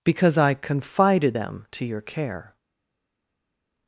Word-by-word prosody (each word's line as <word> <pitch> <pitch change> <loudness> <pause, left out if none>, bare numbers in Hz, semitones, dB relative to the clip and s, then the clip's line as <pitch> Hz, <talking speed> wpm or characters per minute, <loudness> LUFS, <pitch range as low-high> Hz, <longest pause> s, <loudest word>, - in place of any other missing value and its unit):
"Because 170 -1 +3
I 145 -2 +5
confided 145 - +1
them 110 -1 -7
to - - -6
your 110 -3 -6
care." 140 +4 -8
140 Hz, 110 wpm, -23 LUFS, 120-165 Hz, -, I